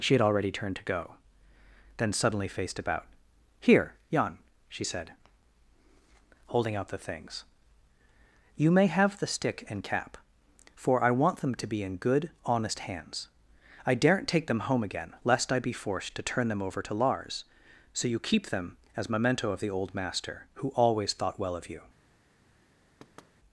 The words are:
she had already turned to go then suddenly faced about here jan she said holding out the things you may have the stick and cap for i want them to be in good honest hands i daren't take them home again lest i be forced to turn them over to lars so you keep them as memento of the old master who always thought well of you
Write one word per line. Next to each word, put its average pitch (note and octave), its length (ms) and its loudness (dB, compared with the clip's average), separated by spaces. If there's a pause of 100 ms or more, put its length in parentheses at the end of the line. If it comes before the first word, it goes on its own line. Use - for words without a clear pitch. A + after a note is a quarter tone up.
she - 140 4
had B2 60 6
already G2+ 300 2
turned G2 260 -6
to - 60 -14
go F2 300 -6 (840)
then A2 140 0
suddenly G2+ 360 0
faced - 320 -6
about E2+ 260 -4 (540)
here B2+ 380 6 (140)
jan G#2 280 0 (280)
she - 160 -10
said F2 300 -6 (1300)
holding A2+ 280 0
out G2 140 -4
the F#2+ 100 -6
things - 460 -10 (1120)
you D3+ 160 6
may F#3+ 140 8
have G3 340 2
the C3+ 60 -2
stick - 420 -4
and G2+ 160 -6
cap - 320 -4 (580)
for B2+ 300 2
i A#2+ 60 6
want C3+ 300 2
them C3+ 140 -2
to - 120 -8
be G#2+ 160 -4
in F#2+ 160 -6
good C#3+ 320 2 (160)
honest A2+ 340 0
hands - 480 -10 (580)
i C3 80 2
daren't D3+ 340 4
take D#3+ 180 2
them A2+ 140 0
home B2 240 2
again F2 400 -8
lest B2 280 2
i B2+ 80 2
be A#2+ 140 -4
forced - 400 -6
to - 80 -6
turn A#2+ 260 -2
them G2+ 140 -2
over F#2+ 180 -4
to - 140 -6
lars G#2+ 500 -2 (480)
so - 160 -2
you A#2 100 0
keep - 280 0
them F2+ 320 -4 (180)
as A2 140 -4
memento A#2 420 2
of F#2 80 -4
the G#2+ 100 -2
old F#2+ 240 -4
master - 600 -6
who - 160 -6
always A2 420 2
thought - 260 -4
well F#2 160 -2
of E2+ 140 -8
you D#2+ 160 -12 (1700)